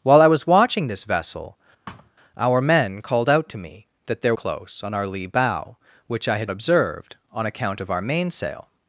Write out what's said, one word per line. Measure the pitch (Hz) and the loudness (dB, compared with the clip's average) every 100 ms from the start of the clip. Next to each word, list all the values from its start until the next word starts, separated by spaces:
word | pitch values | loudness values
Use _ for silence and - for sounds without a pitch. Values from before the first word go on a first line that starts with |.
While | 131 147 | 8 8
I | 160 | 8
was | 156 - | 4 4
watching | 185 247 220 139 | 4 4 0 -4
this | 98 | -6
vessel, | - 90 80 82 - - _ _ - - _ _ _ - | -2 -4 -4 -10 -12 -18 _ _ -20 -20 _ _ _ -4
our | 120 127 | 0 2
men | 139 165 107 98 | 4 2 2 -6
called | - 120 120 | -2 0 4
out | 151 156 | 2 0
to | 110 | -12
me | 85 92 _ _ - | -14 -16 _ _ -8
that | 113 | -2
there | 120 | 0
close | 113 95 78 - - | 0 -2 -6 -10 -10
on | 101 | -6
our | 104 101 | -4 -4
lee | 95 92 | -6 -2
bow, | 127 127 90 - - _ _ _ | 0 0 -2 -8 -18 _ _ _
which | 117 - | -6 -2
I | 107 | -2
had | 107 | -4
observed | 98 156 170 101 80 - - _ | -4 0 2 0 -6 -16 -20 _
on | 107 110 | -6 -6
account | - 107 98 | -4 -6 -4
of | 98 | -4
our | 90 | -4
mainsail. | 104 160 180 - 78 - - _ | -2 -4 -4 -4 -6 -8 -18 _